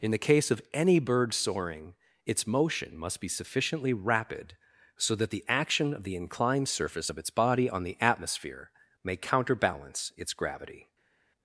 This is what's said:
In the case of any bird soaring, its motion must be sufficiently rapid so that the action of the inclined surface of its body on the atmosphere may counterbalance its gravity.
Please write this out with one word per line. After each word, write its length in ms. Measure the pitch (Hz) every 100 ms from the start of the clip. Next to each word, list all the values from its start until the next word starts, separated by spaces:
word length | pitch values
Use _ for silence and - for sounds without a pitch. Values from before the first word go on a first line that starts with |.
In 80 | 110
the 80 | 110
case 320 | - 151 -
of 140 | 117 -
any 240 | 139 175 175
bird 340 | 123 123 120
soaring, 600 | - 113 95 87 78 80 - _ _
its 220 | - 110 -
motion 500 | 127 160 - - 78
must 240 | 85 -
be 60 | 98
sufficiently 680 | - - 131 - 160 135
rapid 600 | 113 95 113 113 - - - _ _ _ -
so 160 | -
that 160 | 107 110
the 160 | 101 -
action 460 | 127 170 - 147
of 100 | 143
the 120 | 95
inclined 520 | 90 87 - 120 135 135
surface 440 | - 76 82 80
of 80 | 78
its 120 | -
body 400 | - 120 123 123
on 140 | 95
the 140 | 90 92
atmosphere 720 | 117 104 82 - 73 65 - _ _ _
may 140 | 92 92
counterbalance 960 | - 135 123 120 95 80 71 - - -
its 160 | 87
gravity. 580 | - 78 69 - - - _ _ _ _ _